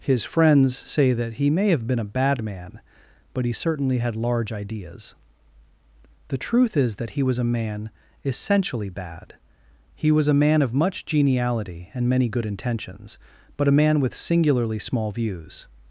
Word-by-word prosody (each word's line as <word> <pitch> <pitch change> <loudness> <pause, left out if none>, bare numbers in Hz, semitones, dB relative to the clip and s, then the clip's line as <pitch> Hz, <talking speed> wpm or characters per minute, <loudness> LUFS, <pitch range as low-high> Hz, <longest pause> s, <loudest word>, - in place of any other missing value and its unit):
His 130 -5 +1
friends 140 -1 +4
say 135 -3 +2
that 115 -1 -3
he 145 +4 +1
may 190 +8 +2
have 140 -11 +1
been 125 -1 0
a - - -2
bad 130 +4 0
man, 95 -4 -9 0.5
but 125 - -2
he 120 - -1
certainly 140 -4 -1
had 120 -1 -2
large 115 -1 -2
ideas. 100 -4 -9 1.1
The 135 - -2
truth 235 - +1
is 125 -7 +1
that 115 +2 -7
he 140 - -1
was 130 -2 0
a - - 0
man 110 -2 -3 0.3
essentially 135 - +1
bad, 90 -4 -12 0.7
he 155 - +3
was 155 -1 +3
a 150 - +4
man 150 +1 +4
of 120 -4 -3
much 180 +9 0
geniality 120 - 0
and 125 -1 -1
many 130 -1 +3
good 115 0 -3
intentions, 105 -1 -6 0.4
but 145 0 0
a - - +5
man 150 +1 +4
with 130 -3 -1
singularly 135 -10 +1
small 110 -2 -2
views. 100 -7 -6
125 Hz, 170 wpm, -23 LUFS, 110-145 Hz, 1.1 s, a